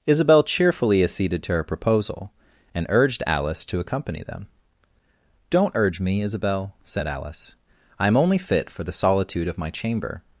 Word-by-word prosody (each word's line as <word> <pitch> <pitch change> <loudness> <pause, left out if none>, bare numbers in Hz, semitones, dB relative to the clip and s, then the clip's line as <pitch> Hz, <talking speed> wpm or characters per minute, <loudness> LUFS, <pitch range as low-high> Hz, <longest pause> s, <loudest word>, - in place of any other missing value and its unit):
Isabel 155 0 +7
cheerfully 120 - +3
acceded 90 -2 -1
to 90 - -3
her 80 -2 0
proposal, 100 +4 -2 0.4
and 85 -1 -4
urged 130 -2 +3
Alice 75 -1 0
to 90 - 0
accompany 90 0 -6
them. - - -13 1.0
"Don't 185 +3 +2
urge 95 -5 +1
me, 95 +2 -1
Isabel," 100 -2 -3
said - - -4
Alice; 75 0 -7 0.4
"I 100 - +2
am 110 +4 +4
only 180 +7 +4
fit 190 - -1
for - - -10
the - - -8
solitude 95 -3 +1
of 90 +1 -6
my 80 -2 -5
chamber. 115 +5 -5
100 Hz, 160 wpm, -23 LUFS, 85-120 Hz, 1.0 s, Isabel